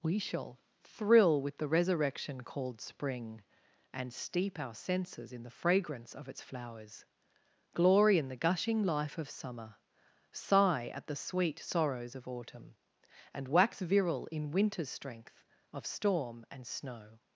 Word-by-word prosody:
We 165 +5 +1
shall 210 - -5 0.2
"thrill 210 - +6
with 140 +1 -6
the 150 - -1
resurrection 150 -5 +1
called 125 -2 -7
spring," 120 -6 -6 0.5
and 130 -1 -5
steep 180 +7 -3
our 130 -6 -5
senses 180 -3 -4
in 120 -2 -10
the 120 0 -15
fragrance 160 -10 0
of 135 0 -12
its 135 - -10
flowers; 115 -4 -11 0.7
glory 190 +3 +7
in 150 -5 0
the 130 - -7
gushing 180 - +1
life 150 -5 -1
of 150 -3 -5
summer, 115 -4 -10 0.6
sigh 190 -11 +3
at - - -9
the 150 - -5
sweet 165 +1 -1
sorrows 135 -8 -2
of 130 -1 -11
autumn, 120 -2 -11 0.5
and 135 -1 -7
wax 180 - +5
virile 185 -1 +2
in 150 -2 -4
winter's 190 -3 +1
strength 120 -6 -11 0.3
of - - -9
storm 130 - -1
and 130 -2 -13
snow. 115 -4 -9
145 Hz, 145 wpm, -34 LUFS, 125-180 Hz, 0.7 s, glory